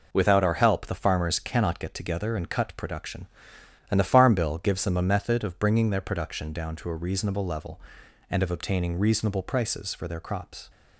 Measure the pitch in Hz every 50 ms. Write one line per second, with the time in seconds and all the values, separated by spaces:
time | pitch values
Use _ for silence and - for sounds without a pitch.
0 | - - - 98 87 104 98 98 92 87 85 - 120 113 92 - - - 87 -
1 | - 101 92 90 87 85 82 - - - - 120 107 87 85 - - 80 _ -
2 | 82 - 82 85 104 113 117 104 87 - - - 117 - - - - 80 87 78
3 | - - - - 90 - _ - - - - - - - - _ _ - 101 98
4 | 95 - - 127 127 127 110 90 82 76 76 78 - 104 95 92 - 98 90 90
5 | 90 92 101 101 - - 117 117 110 95 - - - 104 110 113 113 110 101 95
6 | - - 98 87 80 - - - 80 78 78 82 80 80 82 - - 87 82 80
7 | 85 90 95 95 107 104 95 101 98 90 80 78 - - 82 - - - - -
8 | - - _ _ _ _ - 98 95 87 110 - - - 117 92 87 87 85 87
9 | 101 110 110 - - 107 95 98 - - - 127 113 - - - - - - -
10 | - 82 85 82 - - 104 92 - _ - - - - _ _ _ _ _